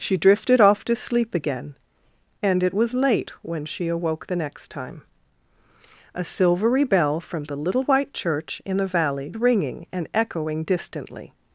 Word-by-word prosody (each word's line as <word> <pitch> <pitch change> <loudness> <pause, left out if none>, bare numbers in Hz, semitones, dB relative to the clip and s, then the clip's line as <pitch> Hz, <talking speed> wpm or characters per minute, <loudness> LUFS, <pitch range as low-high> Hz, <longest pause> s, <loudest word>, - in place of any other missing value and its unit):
She 190 - 0
drifted 205 +8 +5
off 205 -1 +7
to 235 - +2
sleep 235 -2 -1
again, 145 -3 -4 0.7
and 185 -3 +2
it 185 - +1
was 230 +4 +1
late 260 -2 +1
when 160 -2 -6
she 170 +2 -4
awoke 165 -1 -2
the 180 - -3
next 155 -4 -6
time. - - -9 1.1
A 180 - -4
silvery 195 +11 +3
bell 170 - +2
from 165 -2 -7
the 145 -1 -7
little 180 - -1
white 275 +1 +2
church 160 - -4
in 190 0 -2
the 195 0 0
valley 155 -5 -1
ringing 235 -3 +1
and 180 -3 -4
echoing 160 -8 -1
distantly. 180 +1 -5
180 Hz, 160 wpm, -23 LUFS, 160-225 Hz, 1.1 s, off